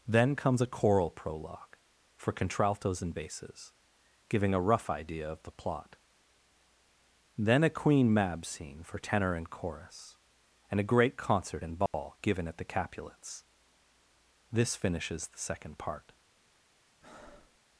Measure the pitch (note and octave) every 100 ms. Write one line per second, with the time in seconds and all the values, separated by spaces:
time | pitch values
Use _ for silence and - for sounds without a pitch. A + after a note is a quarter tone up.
0 | - A2+ B2+ C#3+ C#3 B2 B2 - A2 G2
1 | E2 - - D#2 D#2+ E2 - - _ _
2 | _ _ - - F#2 - G#2 G2+ G2+ F#2
3 | F2 E2 D#2 - - - - _ _ _
4 | _ _ _ A2+ G2 F#2+ F#2 A2+ - D2+
5 | D#2 D#2+ D2+ D#2+ - - - D#2 - -
6 | _ _ _ _ _ _ _ _ _ _
7 | _ _ _ - G#2+ B2+ D#3+ - D#3 C#3+
8 | A#2+ G#2+ F#2+ E2+ - - D2+ C#2+ E2+ -
9 | - G#2 F#2 E2+ E2 - F2+ D2+ F2+ -
10 | - - _ _ _ _ _ G2+ G2+ A#2+
11 | B2 - - G2+ - D2+ E2 E2 G2 D#2
12 | C#2+ - A2 F#2 E2 - - G2+ E2 -
13 | D#2 - - - _ _ _ _ _ _
14 | _ _ _ _ _ A2+ A#2+ - G2 E2
15 | - E2 - - - D#2+ D#2+ D2 - D2
16 | - _ _ _ _ _ _ _ _ _
17 | - - - - _ _ _